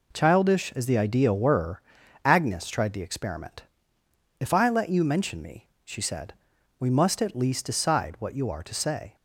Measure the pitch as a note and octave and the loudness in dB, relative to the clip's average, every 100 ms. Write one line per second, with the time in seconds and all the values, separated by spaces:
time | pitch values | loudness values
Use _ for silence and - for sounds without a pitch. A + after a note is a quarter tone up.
0 | _ - D#3+ F#3 F#3+ F#3+ - - B2 A#2+ | _ 2 4 6 4 2 -2 -6 0 2
1 | G#2 B2 C3 G2 B2+ B2+ E2 F#2 _ - | 2 2 2 4 2 2 -2 -10 _ -20
2 | - - C3+ F3 C#3+ F2+ - - G#2+ G2 | -20 -2 4 4 4 -4 -6 -2 -2 -4
3 | E2+ - G2+ D#2+ D#2 - _ _ _ _ | -8 -8 -6 -8 -10 -16 _ _ _ _
4 | _ _ _ _ B2+ F3+ A#3+ A3+ G#3+ F3+ | _ _ _ _ 0 2 4 2 0 0
5 | D#3 D#3 - E2+ - - _ _ - - | 2 0 -2 -8 -12 -14 _ _ -14 -8
6 | - E2+ F2+ - _ _ _ _ B2+ C3 | -6 -6 -10 -18 _ _ _ _ 0 4
7 | F#3 - G#3+ B2 B2+ B2+ - - - D3+ | 2 2 -4 -2 -2 -2 -4 -2 0 0
8 | D#2 - G#2 C3+ B2 D#2 - - D3+ D3 | 0 -8 -8 -4 -6 -6 -10 -6 -4 -6
9 | - _ | -10 _